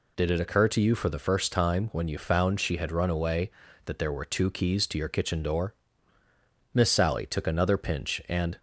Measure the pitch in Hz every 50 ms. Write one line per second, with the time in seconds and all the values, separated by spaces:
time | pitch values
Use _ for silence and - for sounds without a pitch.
0 | _ _ _ - 90 87 87 85 85 - - 101 107 113 - 113 104 110 117 -
1 | - 85 78 76 - - 95 98 - - - 92 87 85 85 92 92 117 - 82
2 | 85 82 73 - - - 87 87 90 92 98 98 - - 90 80 82 80 85 85
3 | 90 90 85 78 80 82 82 85 92 - _ - - - - _ _ - - -
4 | 82 78 71 69 73 _ - - 95 92 - - 95 87 92 101 - - - 78
5 | 76 76 - - 87 - 87 80 78 78 78 85 90 104 _ _ _ _ _ _
6 | _ _ _ _ _ _ _ _ _ _ _ _ _ _ - 120 117 - - -
7 | 92 80 65 55 - - - - - 82 80 82 92 90 101 95 - - 80 69
8 | - - - - - - 87 87 87 85 85 -